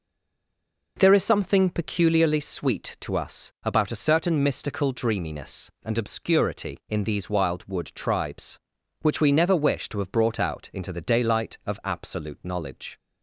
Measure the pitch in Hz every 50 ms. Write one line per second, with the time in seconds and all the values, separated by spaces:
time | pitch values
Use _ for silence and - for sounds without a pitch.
0 | _ _ _ _ _ _ _ _ _ _ _ _ _ _ _ _ _ _ _ -
1 | 190 190 196 196 - - 220 208 190 - - 190 190 180 - - - - - -
2 | 170 165 165 160 165 156 151 151 - - - - - 139 107 - - - - _
3 | - - 95 87 76 - - - - - _ _ _ 113 98 110 104 - 113 -
4 | - - 156 160 - 175 165 147 139 143 135 - - 143 - - 147 139 127 -
5 | - 117 110 95 85 80 78 73 67 - - - - - _ _ _ 104 113 117
6 | 110 - - - _ - 165 156 117 90 76 - - 78 69 - _ _ 107 107
7 | 98 101 104 101 - - 104 98 95 90 87 90 - - 98 90 80 - _ -
8 | - 120 107 95 82 73 71 - - - - _ _ _ _ _ _ _ _ _
9 | - 156 147 - 156 143 143 151 175 175 196 156 143 139 90 - - - - 101
10 | 98 - - 113 113 113 - - 95 80 69 - - - - 98 92 - 82 85
11 | 82 - 117 120 120 113 113 110 113 - - _ _ - 101 - - 98 87 -
12 | - - - 92 76 76 73 _ - 90 90 90 78 69 65 _ - - - _
13 | _ _ _ _